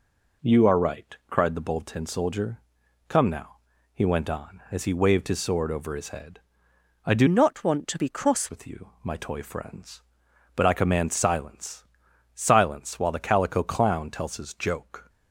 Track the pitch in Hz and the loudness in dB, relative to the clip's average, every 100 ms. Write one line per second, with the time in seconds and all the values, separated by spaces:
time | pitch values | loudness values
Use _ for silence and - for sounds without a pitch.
0 | _ _ _ _ 117 117 110 92 85 73 | _ _ _ _ 4 6 8 6 2 -4
1 | _ - _ - 85 82 80 80 - - | _ -20 _ 0 0 -2 -4 -6 -6 -10
2 | 80 - 87 95 107 117 _ _ _ _ | -6 -4 -4 -4 -6 -8 _ _ _ _
3 | _ 160 113 76 - _ _ _ _ - | _ 0 0 -2 -12 _ _ _ _ -2
4 | 95 85 76 78 73 95 - 92 - 90 | 0 0 -2 -8 -8 -20 -10 -6 -4 2
5 | 98 95 - 90 - 87 80 78 78 73 | 4 4 0 -4 -2 -2 -2 -4 -6 -10
6 | - 76 76 87 _ _ _ _ _ _ | -10 -14 -16 -20 _ _ _ _ _ _
7 | - 107 135 190 214 - 180 147 - - | -2 4 4 4 2 0 -2 -2 -4 -6
8 | 139 - 285 262 - - - - - _ | -6 -2 0 0 -4 -12 -16 -16 -18 _
9 | 87 78 - 73 - - - - - - | -8 -8 -8 -8 -8 -10 -10 -16 -18 -20
10 | _ _ _ _ _ - 92 92 92 87 | _ _ _ _ _ 2 2 4 2 2
11 | 82 - 92 82 71 - - - _ _ | 0 0 0 0 -6 -16 -16 -16 _ _
12 | _ _ _ - - 113 85 71 - - | _ _ _ -8 4 6 6 -2 -12 -2
13 | 87 82 - 101 90 95 85 - 117 82 | -2 -2 0 2 2 -2 -2 0 0 0
14 | 76 - 78 - - - - 80 _ - | -6 -8 -8 -8 -14 -8 -6 -6 _ -20
15 | - _ _ | -20 _ _